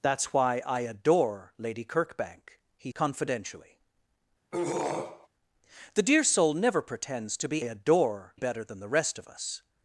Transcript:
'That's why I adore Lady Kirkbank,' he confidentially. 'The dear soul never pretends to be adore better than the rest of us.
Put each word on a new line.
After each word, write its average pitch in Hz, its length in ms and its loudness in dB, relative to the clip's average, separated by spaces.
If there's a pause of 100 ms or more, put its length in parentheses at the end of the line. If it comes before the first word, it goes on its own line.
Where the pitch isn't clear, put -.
'That's 135 320 0
why 127 320 4
I 127 160 -2
adore 117 760 2
Lady 113 260 -6
Kirkbank,' - 720 -4 (160)
he - 180 -10
confidentially. 139 840 -4 (2250)
'The 214 80 4
dear 294 200 4
soul 160 300 4
never 185 300 2
pretends 117 540 -6
to 151 120 -6
be 151 160 -2
adore 113 720 2
better 113 300 -4
than 98 160 -12
the 101 80 -12
rest 151 300 0
of - 100 -16
us. - 320 -12 (240)